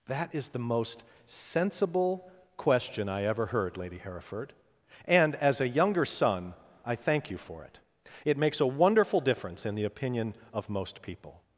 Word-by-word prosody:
"'That 165 +6 -4
is 145 -5 -5
the 125 - -7
most 115 -1 -2 0.2
sensible 185 - 0 0.3
question 115 -4 +1
I 100 +1 -3
ever 110 +2 0
heard, 95 0 -2
Lady 90 -1 -9
Hereford, 90 -1 -10 0.5
and 160 -4 +6
as 140 -1 +2
a 130 - +3
younger 170 +8 +3
son 90 -4 0 0.3
I 120 0 -1
thank 145 +6 0
you 95 - -7
for - - -14
it. - - -19 0.5
It 150 -1 +3
makes 150 0 +2
a - - +4
wonderful 185 +7 +5
difference 120 - -2
in 105 -1 -3
the 105 - -3
opinion 115 -1 -3 0.2
of 105 -1 -6
most 95 -2 -6
people.' - - -15
125 Hz, 165 wpm, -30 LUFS, 105-160 Hz, 0.5 s, and